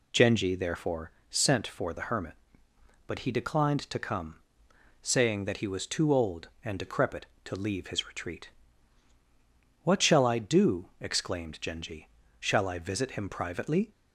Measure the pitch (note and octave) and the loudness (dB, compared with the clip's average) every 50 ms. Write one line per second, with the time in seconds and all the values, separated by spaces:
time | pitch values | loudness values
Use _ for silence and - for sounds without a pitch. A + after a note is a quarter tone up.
0 | _ _ - - B2 A#2+ A#2 G2+ G2 F#2 F#2 F#2 F#2+ F2 F2 - - F#2 E2 D#2+ | _ _ 4 6 6 6 6 4 2 -2 -2 -2 -2 -4 -4 -4 -4 -6 -6 -6
1 | D#2+ - _ _ _ _ - - - - C#3+ A2 - - - - G2+ E2+ E2 - | -8 -12 _ _ _ _ -2 0 2 2 2 2 0 -6 -10 -8 -8 -6 -6 -8
2 | - - A#2+ G#2+ E2+ D#2 - _ _ _ _ _ _ _ _ _ - - _ _ | -6 -4 -4 -4 -4 -8 -14 _ _ _ _ _ _ _ _ _ -20 -20 _ _
3 | _ - G#2+ - - C3 A2+ A#2+ A2+ - - D#3 D3 D3 D3 - - _ - A#2 | _ -10 -10 -4 -4 -2 -2 -2 -4 0 0 2 2 2 2 0 -4 _ -8 -8
4 | - - A2 F#2+ E2 D#2+ D#2+ - _ _ _ _ - _ _ _ _ - _ _ | -4 -4 -6 -6 -6 -8 -14 -18 _ _ _ _ -20 _ _ _ _ -20 _ _
5 | - - - C3+ B2 A2+ G#2+ G2+ G2 G2+ G2 - A2+ G2+ F#2+ F#2 - - - - | -4 0 2 2 4 2 2 -2 -4 -4 -4 -4 -4 -4 -4 -6 -6 -6 0 0
6 | D#3+ D3+ C#3+ C3 A#2 G2 E2+ E2 - - _ - - A2+ G2+ F2+ G2 - - - | 2 4 4 4 4 2 -2 -8 -14 -18 _ -12 -8 -8 -6 -6 -8 -6 0 0
7 | C3 - - D2+ - _ _ _ _ - A2 F#2+ G2 A2 G2+ F2+ F2 - - - | 0 0 0 -12 -14 _ _ _ _ -8 -8 -4 -4 -4 -4 -4 -6 -6 -6 -6
8 | - - - - - - D#2 - - - _ - - _ _ _ _ _ _ _ | -6 -6 -14 -10 -10 -10 -10 -10 -14 -20 _ -20 -20 _ _ _ _ _ _ _
9 | _ _ _ _ _ _ _ _ _ _ _ _ _ _ _ _ _ E3 F#3+ G3 | _ _ _ _ _ _ _ _ _ _ _ _ _ _ _ _ _ 2 2 4
10 | - - F3 D3 B2+ A#2+ A#2 A#2+ G#2+ - D3+ F#3 G#3 D#3 F#2+ F2 G2 - _ _ | 6 6 8 8 6 6 2 0 -2 4 6 6 6 6 2 0 -6 -12 _ _
11 | - F#2+ - - - - F#2+ F2 E2+ D#2+ D#2 - - F2 E2 E2 D#2+ - E2 D2+ | -8 -4 -4 -4 -2 -2 -6 -6 -6 -10 -10 -10 -8 -8 -8 -8 -10 -10 -12 -14
12 | - _ _ _ _ _ _ _ - - - A#2 G2 F#2+ F2+ F2 E2 F#2 F#2+ F#2 | -16 _ _ _ _ _ _ _ -4 0 2 2 2 0 -4 -6 -6 -6 -4 -4
13 | C3 - - A2+ G2+ F#2 - - F#2+ F2 F2+ - A2 - D3+ F#3 A3 - _ _ | -4 -4 -4 -8 -8 -8 -6 -6 -6 -4 -4 -6 -4 0 0 0 0 0 _ _
14 | _ _ | _ _